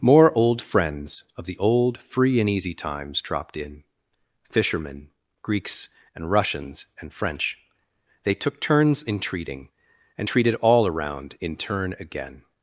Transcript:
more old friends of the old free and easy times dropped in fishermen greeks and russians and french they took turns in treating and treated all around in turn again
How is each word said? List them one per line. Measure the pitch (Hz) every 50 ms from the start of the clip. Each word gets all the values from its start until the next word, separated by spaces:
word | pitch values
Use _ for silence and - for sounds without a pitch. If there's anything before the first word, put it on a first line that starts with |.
| -
more | 123 135 156 160 160 -
old | 117 117 120 120 117 -
friends | - - 104 85 78 73 73 73 76 - - - _ _
of | - 82
the | 90 90 -
old | 95 107 120 123 120 123 117 -
free | - - - 131 131 131 131 120
and | 107 104
easy | 101 98 87 90 85
times | - - 78 73 73 71 71 71 -
dropped | - - 85 73 71 - -
in | 78 73 73 73 76 _ _ _ _ _ _ _ _ _ _ _ _ _ _
fishermen | - 113 104 - - 82 78 71 69 71 73 73 _ _ _ _ _ _ -
greeks | - 104 101 - - - - - - _ _ _ _ _
and | 82 82 82
russians | 98 104 98 - - 73 71 69 69 - - _ _ -
and | - 76 -
french | - 107 87 73 - - - - _ _ _ _ _ _ _ _ _ _ _ _ _ _
they | 101 98
took | - - 147 - _
turns | - - 156 147 151 151 147 - -
in | 117 104 98
treating | - - - 87 82 73 69 67 69 _ _ _ _ _ _ _ _ _ _
and | - 104
treated | - - 127 117 117 110
all | - - 113 120 120 110
around | 92 80 80 76 73 71 71 71 73 - _
in | 92 82 78
turn | - - - 101 98 95 92 90 -
again | 92 78 - 73 65 67 67 64 _ _ _ _